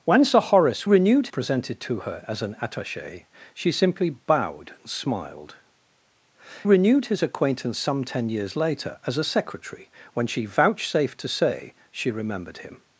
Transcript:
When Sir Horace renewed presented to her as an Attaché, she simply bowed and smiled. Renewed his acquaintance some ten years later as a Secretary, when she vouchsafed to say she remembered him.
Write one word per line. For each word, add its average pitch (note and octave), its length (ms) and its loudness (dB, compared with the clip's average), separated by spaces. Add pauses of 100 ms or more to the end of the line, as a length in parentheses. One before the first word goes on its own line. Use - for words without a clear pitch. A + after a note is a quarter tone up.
When A#3 220 6
Sir - 140 4
Horace E3+ 480 4
renewed G#3 460 4
presented B2+ 540 -4
to A2 200 -4
her F2+ 280 -8
as A2 140 -4
an G#2 140 -6
Attaché, E2+ 680 -10 (300)
she E3+ 180 -2
simply F3+ 380 2
bowed F#2+ 680 -2
and A2+ 100 -20
smiled. D2+ 680 -6 (1040)
Renewed G#3 460 6
his F#3+ 160 0
acquaintance B2+ 560 -2
some C#3 240 -2
ten A#2 260 -4
years G#2 260 -4
later D#3 520 -4
as B2+ 100 -4
a D#3 60 -2
Secretary, - 680 -6 (240)
when A#2+ 140 -2
she A2+ 180 -4
vouchsafed D3+ 760 0
to C3 80 -8
say - 460 -2 (160)
she - 220 -4
remembered G#2+ 460 -6
him. - 240 -18 (180)